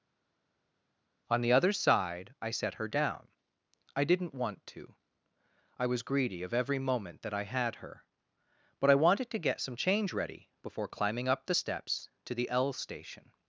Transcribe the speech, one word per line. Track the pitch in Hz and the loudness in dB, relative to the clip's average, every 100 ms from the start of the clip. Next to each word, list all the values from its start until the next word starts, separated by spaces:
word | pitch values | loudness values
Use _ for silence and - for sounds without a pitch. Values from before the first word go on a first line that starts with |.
| _ _ _ _ _ _ _ _ _ _ _ _ _ | _ _ _ _ _ _ _ _ _ _ _ _ _
On | 120 | 2
the | 120 | 6
other | 123 185 | 6 4
side | 202 - 113 90 87 110 - | 2 4 4 2 -6 -10 -8
I | 113 | -6
set | - 104 | -2 -4
her | - 110 | -2 -2
down. | 135 143 90 - _ _ _ _ _ _ - | 0 0 -4 -12 _ _ _ _ _ _ -2
I | |
didn't | 147 175 175 | 2 2 0
want | 123 117 90 - | -2 -4 -4 -14
to. | - - - _ _ _ _ _ _ _ - | -14 -14 -18 _ _ _ _ _ _ _ -6
I | 127 | -2
was | 123 | -2
greedy | - 139 127 90 | -2 -2 -2 -4
of | 90 | -2
every | 120 127 139 | -2 0 -2
moment | 131 123 95 80 | 0 -2 -4 -8
that | 107 | -6
I | 101 | -4
had | 101 127 120 - | -4 -2 -2 -4
her. | 78 - _ _ _ _ _ _ _ _ | -14 -14 _ _ _ _ _ _ _ _
But | 139 | 6
I | 139 | 8
wanted | 160 202 247 | 8 4 0
to | 208 | -2
get | 156 - | -2 -2
some | - | -6
change | 120 185 208 202 | -2 0 0 0
ready | 107 85 - - _ | -2 -4 -6 -18 _
before | 107 - 104 | -8 -6 -6
climbing | - 104 117 127 | 0 0 0 0
up | 131 - | 0 0
the | |
steps | 175 - 87 - - - _ - | -2 -2 -6 -4 -8 -8 _ -6
to | |
the | 117 123 | -4 0
L | 127 139 | 0 0
station. | 131 - 82 - - - _ | -2 -10 -10 -12 -16 -20 _